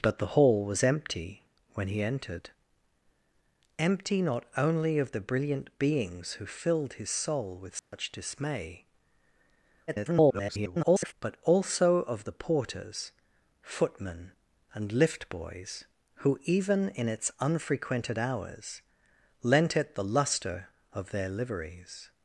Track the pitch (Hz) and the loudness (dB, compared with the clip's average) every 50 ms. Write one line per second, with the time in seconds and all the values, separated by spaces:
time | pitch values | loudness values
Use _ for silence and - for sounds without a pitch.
0 | - 107 - - 104 95 - 151 147 131 110 104 101 101 101 - - 127 143 156 | 2 0 0 0 -6 2 6 6 8 8 6 4 0 -2 0 2 2 2 2 0
1 | - - - 90 82 90 98 - _ _ _ _ _ _ _ 107 98 95 101 104 | -2 -6 -8 -8 -8 -10 -12 -16 _ _ _ _ _ _ _ -6 -4 -4 -2 -2
2 | 104 110 135 135 - - 87 85 - - _ _ _ _ _ _ _ _ _ _ | -2 -2 -2 -4 -6 -8 -10 -12 -12 -16 _ _ _ _ _ _ _ _ _ _
3 | _ _ _ _ _ _ _ _ _ _ _ _ _ _ _ - 156 175 196 180 | _ _ _ _ _ _ _ _ _ _ _ _ _ _ _ 0 2 2 2 2
4 | - - 202 190 180 160 120 123 - _ - 131 135 160 165 160 160 160 156 151 | 0 0 0 2 2 2 0 -2 -4 _ -2 0 2 2 2 2 2 2 2 2
5 | 135 120 - 110 98 - 127 127 143 147 143 139 - - _ _ 139 143 156 143 | 0 0 -4 -8 -4 -2 -2 0 0 0 -2 -4 -4 -12 _ _ 0 2 2 0
6 | 110 87 87 90 85 - - - 104 - - - - 170 170 160 143 123 - - | -2 -4 -6 -10 -10 -12 -10 -10 -10 -12 -12 -4 0 0 0 0 -2 -6 -8 -10
7 | 107 - - - - - 151 139 110 95 90 90 95 90 - - _ _ - - | -8 -6 -4 -4 -2 -2 -2 -2 -2 -6 -8 -10 -12 -12 -12 -14 _ _ -10 -10
8 | - - - 107 92 - - - 139 151 143 110 80 82 87 - _ _ _ _ | -10 -10 -8 -10 -10 -10 -8 -6 -6 -6 -4 -6 -8 -10 -12 -16 _ _ _ _
9 | _ _ _ _ _ _ _ _ _ _ _ _ _ _ _ _ _ - 160 104 | _ _ _ _ _ _ _ _ _ _ _ _ _ _ _ _ _ -6 -4 -4
10 | 104 - 170 165 160 139 - 101 101 104 - 104 104 90 85 170 160 - 180 196 | -2 2 6 8 8 8 8 4 -4 -4 -2 -2 -4 -2 -2 0 4 4 4 4
11 | - - - _ - 107 - _ - - 170 196 180 - - - 185 175 175 175 | 2 -4 -8 _ -6 -6 -6 _ 4 4 4 4 4 0 0 2 4 4 4 4
12 | - - 120 107 104 110 - _ - - 165 147 113 - - 92 95 98 101 - | 2 -2 -6 -6 -6 -10 -12 _ -2 0 2 2 2 -2 -8 -10 -10 -10 -10 -12
13 | - - _ _ _ _ _ _ _ _ _ _ _ - - - 170 139 - - | -12 -12 _ _ _ _ _ _ _ _ _ _ _ -14 0 0 0 0 0 -8
14 | 98 92 85 85 87 90 _ _ _ _ _ _ _ _ - 107 107 98 107 123 | -8 -8 -8 -10 -14 -16 _ _ _ _ _ _ _ _ -8 -6 -6 -2 4 4
15 | 160 156 - - - _ - 85 82 85 87 90 92 - - - - _ _ _ | 4 2 2 -8 -12 _ -10 -10 -8 -10 -10 -12 -12 -12 -14 -14 -16 _ _ _
16 | _ _ _ - - 139 139 - - - 175 196 185 196 202 196 196 196 - - | _ _ _ 0 0 0 0 2 0 0 0 0 2 2 2 2 2 -2 -2 -2
17 | 120 113 110 - - - - - 131 147 165 160 - - 143 123 - - 131 120 | -2 -2 -2 -2 -6 -8 -4 -2 0 0 0 0 0 -2 -4 -4 -2 -2 -2 -2
18 | 113 - 113 113 117 131 131 107 87 85 - - - - - - _ _ _ _ | -2 -2 -2 -2 -2 -2 -2 -4 -6 -8 -12 -14 -14 -16 -16 -16 _ _ _ _
19 | _ _ _ _ _ _ _ _ - 120 131 151 170 160 - 156 143 - - - | _ _ _ _ _ _ _ _ 2 6 6 6 6 4 2 0 0 0 -4 -4
20 | 101 98 110 143 143 - - - - 95 87 95 95 - _ _ _ _ - 104 | -2 2 2 2 2 2 -2 -4 -4 -6 -6 -6 -10 -16 _ _ _ _ -8 -8
21 | 92 - - 101 95 95 98 104 123 123 107 87 80 78 85 87 90 - - - | -8 -4 -4 -4 -2 -2 -2 -4 -4 -4 -4 -6 -6 -8 -12 -16 -18 -18 -18 -18
22 | - - _ _ | -18 -20 _ _